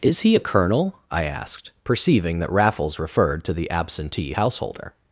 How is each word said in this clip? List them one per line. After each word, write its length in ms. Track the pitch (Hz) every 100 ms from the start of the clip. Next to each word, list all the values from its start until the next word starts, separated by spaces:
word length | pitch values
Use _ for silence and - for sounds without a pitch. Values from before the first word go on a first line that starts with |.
"Is 200 | 120 170
he 140 | 220
a 60 | 220
colonel?" 600 | - 101 90 117 190 - _
I 140 | 85
asked, 460 | 73 71 - - - _
perceiving 560 | - 120 - 123 82 85
that 120 | 82
Raffles 480 | 95 107 - 78 -
referred 440 | 80 - 85 78
to 80 | 90
the 160 | 82 82
absentee 640 | 85 80 - 76 - 71
householder. 640 | 80 113 - - - - _ _